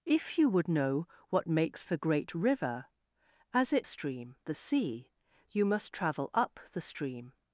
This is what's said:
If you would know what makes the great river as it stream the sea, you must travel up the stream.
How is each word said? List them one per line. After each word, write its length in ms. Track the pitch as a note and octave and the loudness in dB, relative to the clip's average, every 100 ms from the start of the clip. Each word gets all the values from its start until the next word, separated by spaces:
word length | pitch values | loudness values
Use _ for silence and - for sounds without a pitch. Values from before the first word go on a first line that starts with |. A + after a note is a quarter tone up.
If 320 | - D#4 - - | 2 0 2 2
you 120 | D4 | 4
would 180 | F#3 E3 | 4 4
know 400 | D#3 C3+ C#3 E3+ - _ | 2 2 0 -4 -14 _
what 180 | F#3 - | 0 2
makes 380 | D#3 E3 - | 2 2 -2
the 120 | - E3 | -4 -2
great 380 | D#3+ D3+ - | 2 0 0
river 500 | E3 A3 C4+ C3+ A#2+ - _ _ _ _ _ _ | -2 0 0 -2 -6 -10 _ _ _ _ _ _
as 180 | B3 B3+ | 0 2
it 160 | C#4+ | 0
stream 540 | - - D3 B2+ A#2+ - | 0 -6 -6 -6 -10 -12
the 120 | - | -8
sea, 560 | D3+ - C#4+ F#3 A#2 - _ _ _ _ | -8 -2 0 0 -4 -10 _ _ _ _
you 140 | G#3 | 0
must 280 | G3+ G#3 - | 2 0 -2
travel 380 | - E3+ D3 C#3 | -4 -2 -2 -2
up 260 | - - - - | 0 -2 -6 -12
the 80 | E3+ | -10
stream. 540 | - - C#3 B2 B2 _ _ | -8 -6 -8 -8 -14 _ _